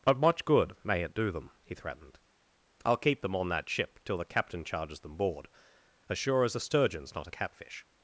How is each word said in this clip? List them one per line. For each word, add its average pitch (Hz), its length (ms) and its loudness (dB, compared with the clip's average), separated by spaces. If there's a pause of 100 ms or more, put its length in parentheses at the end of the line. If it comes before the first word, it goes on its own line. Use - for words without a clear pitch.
But 131 140 6
much 160 280 4
good 117 380 4
may 95 200 2
it 80 100 -6
do 107 180 0
them," 78 200 -8 (120)
he - 120 -10
threatened. 71 440 -12 (640)
"I'll 117 140 2
keep 143 240 0
them 95 140 -2
on 92 140 -2
that 80 200 -2
ship - 340 -4
till 98 140 -4
the 85 80 -4
captain 95 380 -4
charges 80 380 -8
them 76 160 -14
board, 87 300 -2 (640)
as 98 80 -2
sure 131 260 2
as 117 120 0
a 120 40 -2
sturgeon's 98 540 0
not 78 140 -8
a 90 40 -14
catfish!" - 560 -10 (180)